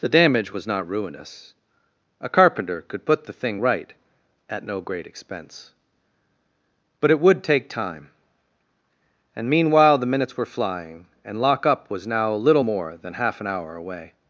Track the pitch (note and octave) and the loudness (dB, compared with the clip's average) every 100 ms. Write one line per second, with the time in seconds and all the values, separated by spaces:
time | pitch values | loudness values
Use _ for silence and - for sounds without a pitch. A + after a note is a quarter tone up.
0 | C#3 D3+ E3 B2 G2 G2+ G#2+ G2 E2+ G#2 | 4 4 4 2 -2 -8 -4 -6 -4 -6
1 | F#2+ C#2+ D#2 - - _ _ _ _ _ | -6 -10 -18 -20 -20 _ _ _ _ _
2 | _ _ C3 - F3+ - F2+ E2+ - G2+ | _ _ -2 4 4 4 -6 -8 -8 -8
3 | - D#3 - - B2 G2+ B2 G2 - - | -2 -2 -2 -8 -6 -2 -2 -2 -6 -20
4 | _ _ _ _ _ G#2+ G#2+ G2 F#2 F2+ | _ _ _ _ _ -10 -8 -8 -6 -10
5 | D#2+ - - F2+ D2+ - - _ _ _ | -10 -18 -14 -14 -14 -20 -20 _ _ _
6 | _ _ _ _ _ _ _ _ _ _ | _ _ _ _ _ _ _ _ _ _
7 | D3+ D#3 F3 F#3+ - C#3+ - A#2 F#2+ D#2 | 2 6 6 4 2 0 0 -8 -8 -8
8 | C#2+ _ _ _ _ _ _ _ _ _ | -18 _ _ _ _ _ _ _ _ _
9 | _ _ _ - A#2 D#3 D#3+ D#3 D3+ C#3+ | _ _ _ -8 0 2 4 6 6 6
10 | B2 C3+ B2+ - A#2+ - G#2 F2+ E2 E2 | 2 -2 -2 -4 -6 -4 -4 -4 -10 -18
11 | F2 _ G#2+ G#2+ C3 C3+ D3+ C3+ _ G2 | -20 _ -12 -2 0 2 2 0 _ -8
12 | G2+ A2+ A2 G#2+ B2+ D#3 A#2 G2+ E2 E2 | -4 -2 -2 2 4 4 2 -2 -6 -10
13 | F#2 F#2 A#2 - G2+ F#2+ E2 E2+ F2 F2+ | -12 -4 -4 -4 -6 -6 -8 -12 -10 -12
14 | E2 _ | -14 _